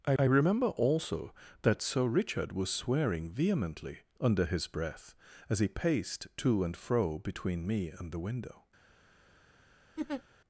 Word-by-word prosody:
I 140 Hz, -, +3 dB
I 135 Hz, 0 st, +5 dB
remember 170 Hz, -, +5 dB
also 155 Hz, -, 0 dB, 0.3 s
that -, -, +4 dB
Sir 125 Hz, -, +1 dB
Richard 115 Hz, -, 0 dB
was 95 Hz, 0 st, -2 dB
swearing 120 Hz, -, 0 dB
vehemently 145 Hz, -, -1 dB, 0.2 s
under 105 Hz, -7 st, +4 dB
his 85 Hz, -, -2 dB
breath 80 Hz, 0 st, -7 dB, 0.3 s
as -, -, +1 dB
he 105 Hz, -, +4 dB
paced 165 Hz, -, -1 dB
to 110 Hz, -8 st, +3 dB
and 85 Hz, 0 st, -4 dB
fro 100 Hz, -7 st, 0 dB
between 85 Hz, 0 st, -4 dB
me 105 Hz, -4 st, -1 dB
and 80 Hz, +1 st, -11 dB
the 85 Hz, -, -5 dB
window. 110 Hz, +7 st, -7 dB
110 Hz, 135 wpm, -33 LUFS, 85-135 Hz, 0.3 s, I